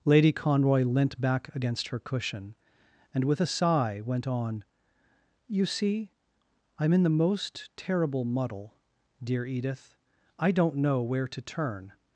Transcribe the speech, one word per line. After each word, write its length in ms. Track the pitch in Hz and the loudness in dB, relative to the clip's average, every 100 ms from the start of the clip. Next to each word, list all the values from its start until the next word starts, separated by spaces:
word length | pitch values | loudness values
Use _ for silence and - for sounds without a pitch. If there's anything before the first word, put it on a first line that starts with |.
Lady 280 | 151 151 156 | 8 8 6
Conroy 520 | 147 151 139 139 135 | 2 0 2 4 4
leant 360 | 123 131 139 - | 2 2 0 0
back 320 | 131 131 - | -2 -2 -4
against 340 | 139 127 117 - | -6 -4 -4 -6
her 100 | 120 | -10
cushion 560 | - 127 - 107 98 - _ _ _ _ _ | -6 -6 -4 -10 -12 -18 _ _ _ _ _
and 100 | 131 | -2
with 180 | 131 147 | 0 0
a 40 | |
sigh 560 | 175 - 170 160 117 104 | -2 0 2 2 0 -4
went 240 | 110 127 135 | -4 -4 -2
on: 360 | 123 113 110 - _ _ _ _ _ _ _ - | -4 -4 -6 -10 _ _ _ _ _ _ _ -6
'You 180 | 196 | -2
see, 460 | 185 - 202 214 214 _ _ _ _ _ _ - | -2 -2 -2 -2 -8 _ _ _ _ _ _ -2
I'm 140 | 156 | 2
in 100 | 180 | 4
the 60 | 175 | 4
most 600 | 156 170 202 - - - | 4 2 0 -6 -12 -18
terrible 500 | - - 185 160 135 | -14 -4 -2 0 -2
muddle, 480 | 120 123 127 101 104 _ _ _ _ _ | -2 -2 -4 -8 -14 _ _ _ _ _
dear 220 | 120 123 | -4 -2
Edith. 500 | 123 127 131 131 - _ _ _ _ - | -2 -4 -4 -6 -14 _ _ _ _ -2
I 120 | 175 | 0
don't 240 | 185 165 | 2 2
know 260 | 139 143 135 | 2 2 2
where 260 | 120 131 131 | 0 -2 -4
to 140 | - | -8
turn.' 520 | - - 147 98 98 _ _ | -10 -6 -6 -6 -14 _ _